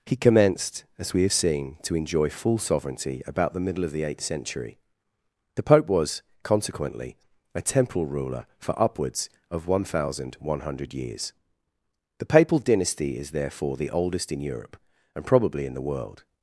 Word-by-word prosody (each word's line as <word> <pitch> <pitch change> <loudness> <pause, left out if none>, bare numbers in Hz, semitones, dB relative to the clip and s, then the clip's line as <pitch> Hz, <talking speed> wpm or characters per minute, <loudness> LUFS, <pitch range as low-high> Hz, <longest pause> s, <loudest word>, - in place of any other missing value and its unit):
He 130 - 0
commenced, 110 -7 +5
as - - -6
we 90 - +4
have 95 - +3
seen, 70 -1 +2
to 85 - -2
enjoy 80 -1 +1
full 115 +9 0
sovereignty 65 - -2
about - - 0
the 90 - -5
middle 90 0 -2
of 85 - -3
the 75 +1 -3
eighth 75 -1 -5
century. - - -5 0.8
The - - -3
Pope 150 0 +8
was, 80 -7 +1 0.2
consequently, 105 - -2 0.4
a - - -4
temporal 125 -10 +2
ruler 65 -4 -5
for - - -4
upwards - - 0 0.2
of 85 0 -6
one 95 +2 +2
thousand 65 -8 -4
one 75 -2 -3
hundred 70 -1 -8
years. 65 -3 -6 0.9
The - - -6
Papal 160 +1 +7
dynasty 85 - +1
is, 70 0 -9
therefore, 70 -2 -4
the - - -3
oldest 90 +1 -2
in 70 - -4
Europe, 70 -1 -8 0.4
and - - -9
probably 70 - +4
in 65 - -8
the 65 +1 -7
world. 70 -4 -6
80 Hz, 170 wpm, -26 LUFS, 70-95 Hz, 0.9 s, Pope